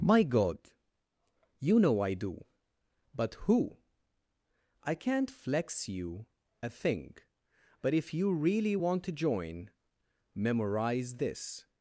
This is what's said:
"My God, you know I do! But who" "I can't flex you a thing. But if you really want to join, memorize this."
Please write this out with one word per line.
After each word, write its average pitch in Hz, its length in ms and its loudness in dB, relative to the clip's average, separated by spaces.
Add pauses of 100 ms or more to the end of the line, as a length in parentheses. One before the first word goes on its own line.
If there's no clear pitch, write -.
"My 226 200 6
God, 107 480 2 (880)
you 196 200 4
know 131 220 4
I 98 140 0
do! 92 300 -8 (680)
But 113 220 -2 (100)
who" 214 320 2 (1040)
"I 156 120 -2
can't 262 360 0
flex - 600 -4
you 92 360 -6 (360)
a - 80 -6
thing. 78 480 -6 (640)
But 139 120 0
if 160 200 -2
you 190 180 0
really 202 460 2
want 180 300 0
to 185 60 -4
join, 101 600 -2 (640)
memorize 117 800 0
this." - 500 -6 (160)